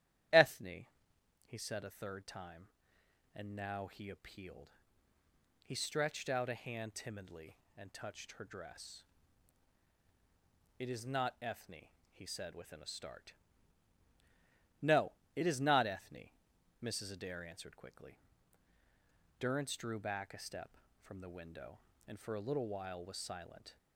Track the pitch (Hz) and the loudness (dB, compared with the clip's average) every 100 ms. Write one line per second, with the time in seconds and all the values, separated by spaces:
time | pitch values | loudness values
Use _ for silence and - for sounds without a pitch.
0 | _ _ _ 160 151 - 90 87 - _ | _ _ _ 12 12 6 -8 -8 -12 _
1 | _ _ _ _ - 113 - 107 98 - | _ _ _ _ -12 -8 -4 -4 -4 -6
2 | 104 98 95 101 87 85 95 _ _ - | -6 -6 -8 -10 -10 -12 -18 _ _ -20
3 | _ _ _ - 104 101 101 101 98 - | _ _ _ -10 -6 -4 -2 -2 -4 -6
4 | 101 92 - - 90 65 71 - - - | -10 -10 -12 -12 -12 -12 -16 -20 -20 -20
5 | _ _ _ _ _ _ - 127 - 151 | _ _ _ _ _ _ -8 -4 -2 2
6 | 151 - - 127 123 117 - 117 113 - | 0 0 0 2 2 -2 -4 -4 -4 -4
7 | - 104 92 82 80 - _ - 98 - | -6 -6 -8 -12 -12 -16 _ -16 -14 -8
8 | 107 - - - 104 98 82 - - - | -8 -8 -14 -10 -10 -8 -10 -12 -14 -14
9 | - - - - - _ _ _ _ _ | -20 -20 -20 -20 -20 _ _ _ _ _
10 | _ _ _ _ _ _ _ _ 127 120 | _ _ _ _ _ _ _ _ -4 -2
11 | 120 135 123 - 120 104 - 78 - - | 0 2 2 0 -4 -4 -10 -16 -16 -20
12 | - - 95 - 90 82 87 78 - - | -20 -16 -10 -6 -6 -8 -12 -12 -10 -8
13 | 80 53 - - _ _ - _ _ _ | -8 -10 -16 -20 _ _ -20 _ _ _
14 | - - - - - - - _ 143 151 | -20 -20 -20 -20 -20 -20 -20 _ 8 8
15 | 101 - _ - 170 127 143 139 110 95 | 8 -6 _ 0 2 4 8 8 8 0
16 | - 62 - - _ _ _ _ 117 - | -8 -16 -16 -20 _ _ _ _ -4 -4
17 | 101 95 95 87 85 82 - - 64 - | -4 -6 -6 -6 -8 -12 -14 -14 -16 -14
18 | - - - - - - _ - - _ | -18 -18 -20 -20 -20 -20 _ -20 -20 _
19 | _ - - - 127 139 139 - 120 110 | _ -20 -20 -2 2 2 0 -4 -2 -2
20 | 104 101 98 104 - 92 - - - _ | -2 -2 -4 -10 -8 -8 -10 -16 -20 _
21 | - 98 90 87 85 80 60 - - - | -14 -10 -8 -8 -10 -10 -12 -12 -20 -20
22 | - 107 - 107 107 147 117 98 95 90 | -14 -10 -4 -4 0 0 0 -2 -4 -6
23 | 90 92 - 90 85 - - - _ | -6 -8 -6 -6 -8 -14 -18 -20 _